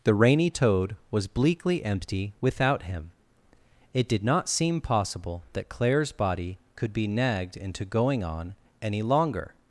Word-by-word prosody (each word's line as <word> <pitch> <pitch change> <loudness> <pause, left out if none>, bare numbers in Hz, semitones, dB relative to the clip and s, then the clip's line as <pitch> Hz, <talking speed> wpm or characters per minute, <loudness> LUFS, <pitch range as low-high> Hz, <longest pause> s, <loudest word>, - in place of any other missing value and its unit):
The 110 - +6
rainy 135 +11 +6
toad 105 - +2 0.2
was 105 -2 0
bleakly 170 - +1
empty 100 0 -3
without 130 -1 +2
him. 85 -3 -9 0.8
It 125 -2 +1
did 110 -4 0
not 125 +5 +2
seem 165 0 +2
possible 95 -6 -2
that - - -7
Claire's 140 +5 +2
body 90 -2 -3 0.2
could 115 -4 -4
be 110 -1 -1
nagged 105 -5 -1
into 95 0 -8
going 115 +4 +1
on 85 +3 -8 0.3
any 105 -1 -2
longer. 145 +5 +1
110 Hz, 150 wpm, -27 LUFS, 95-130 Hz, 0.8 s, The